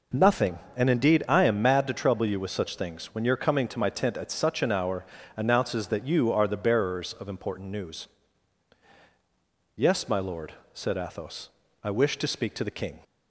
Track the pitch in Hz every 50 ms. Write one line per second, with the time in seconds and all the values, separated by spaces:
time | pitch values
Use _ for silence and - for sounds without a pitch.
0 | _ _ - 131 180 202 196 - - 92 85 85 - - - 127 127 135 123 120
1 | 120 147 165 156 - - 135 175 185 123 104 101 110 131 135 139 135 135 127 -
2 | - 139 120 107 113 107 101 95 95 90 - - 98 - - - 95 87 82 85
3 | - - - 110 113 120 127 - - 160 147 139 123 110 - 117 107 101 - -
4 | - 120 104 80 85 - - - - 160 - - 143 120 104 95 90 92 92 90
5 | 90 - - - - - - - 110 113 120 120 127 - - 113 104 - 110 104
6 | 120 131 170 165 123 110 104 107 107 101 104 101 95 117 117 117 101 92 92 90
7 | 87 - - - 98 98 95 90 - 104 92 90 98 95 98 104 92 82 80 -
8 | - _ _ _ _ _ _ _ _ _ _ _ _ _ _ _ _ _ - -
9 | - _ _ _ _ _ _ _ _ _ _ _ _ _ _ - 120 165 190 -
10 | - - 110 98 95 95 87 82 80 78 - - _ _ _ - - 110 95 92
11 | 87 85 - - 80 76 - - - - _ _ _ _ _ _ - 104 101 110
12 | 139 147 - - - - - - 120 104 - - 123 104 - - 113 85 71 -
13 | - _ _ _ _ _